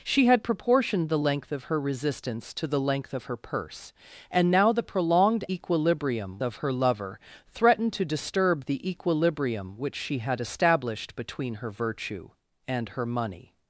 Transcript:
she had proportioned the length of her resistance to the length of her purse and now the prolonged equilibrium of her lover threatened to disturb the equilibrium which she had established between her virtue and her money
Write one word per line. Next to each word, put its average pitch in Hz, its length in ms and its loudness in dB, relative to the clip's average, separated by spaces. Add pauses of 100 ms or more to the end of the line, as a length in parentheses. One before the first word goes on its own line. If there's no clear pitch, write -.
she - 240 2
had 247 160 6
proportioned 220 680 2
the 156 100 2
length 143 340 0
of 135 120 -4
her 156 160 -2
resistance 135 760 -4
to - 140 -6
the 139 120 0
length 139 340 -2
of 131 120 -6
her 123 100 -4
purse - 560 -8 (380)
and 180 220 4
now 202 200 6
the 226 100 0
prolonged 185 680 2
equilibrium 147 920 0
of 123 160 -2
her 139 140 -2
lover 120 480 0 (280)
threatened 226 460 2
to 185 120 -2
disturb 156 600 0
the 139 220 -2
equilibrium 143 880 0
which 135 180 -6
she 139 240 -4
had 123 200 -2
established 127 760 0
between 123 400 -6
her 110 140 -8
virtue 107 600 -6 (380)
and 123 220 -2
her 123 160 -4
money 117 500 -6 (140)